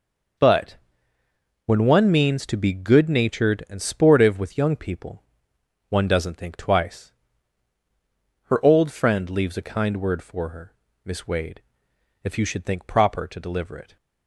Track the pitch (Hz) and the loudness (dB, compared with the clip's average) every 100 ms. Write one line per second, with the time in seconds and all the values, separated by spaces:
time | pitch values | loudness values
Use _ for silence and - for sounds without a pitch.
0 | _ _ _ _ 131 95 - - _ _ | _ _ _ _ 4 4 -2 -20 _ _
1 | _ _ _ _ _ _ - 110 113 170 | _ _ _ _ _ _ -2 0 4 4
2 | 214 160 143 139 - 110 98 95 92 135 | 4 2 0 -2 -6 -4 -4 -4 4 4
3 | 156 139 113 - 110 104 - 98 - - | 4 0 -2 -2 -2 -2 -8 -12 -12 2
4 | 156 143 110 98 95 - 147 151 - 90 | 4 6 6 2 -6 -2 -2 -4 -8 -10
5 | 90 - _ _ _ _ _ _ _ 101 | -12 -18 _ _ _ _ _ _ _ -2
6 | 98 92 87 82 87 - - 95 82 - | 2 0 0 -10 -14 -12 0 0 0 -12
7 | - _ _ _ _ _ _ _ _ _ | -20 _ _ _ _ _ _ _ _ _
8 | _ _ _ _ _ 127 143 160 156 - | _ _ _ _ _ 2 4 4 2 0
9 | 123 101 90 95 95 87 - 110 107 101 | 0 0 -2 -2 -2 -4 -8 -4 -2 -2
10 | 95 87 - 92 82 82 87 _ _ _ | -4 -4 -6 -8 -8 -10 -20 _ _ _
11 | 92 90 - 85 80 - _ _ _ _ | -12 -10 -6 -6 -6 -14 _ _ _ _
12 | _ _ 98 - 104 101 95 92 - 113 | _ _ -8 -4 -4 -4 -6 -8 -2 0
13 | 104 - 80 - 87 90 82 71 - _ | 0 -2 -12 -12 -8 -8 -8 -14 -18 _
14 | _ _ | _ _